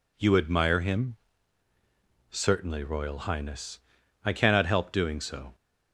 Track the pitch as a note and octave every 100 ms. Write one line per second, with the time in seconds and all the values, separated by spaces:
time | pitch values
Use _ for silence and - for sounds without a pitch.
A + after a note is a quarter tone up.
0 | _ _ G#2 F#2+ D#2+ E2+ E2 F2 F#2 G2
1 | B2+ A#2 _ _ _ _ _ _ _ _
2 | _ _ _ - - G2 F#2 D2+ C#2+ D2+
3 | D2 C#2+ F#2+ D#2 D2 D2 - - _ _
4 | _ _ G#2+ G2 A2+ G#2 E2+ G2 E2+ G2
5 | E2+ D2+ - - C2+ - _ _ _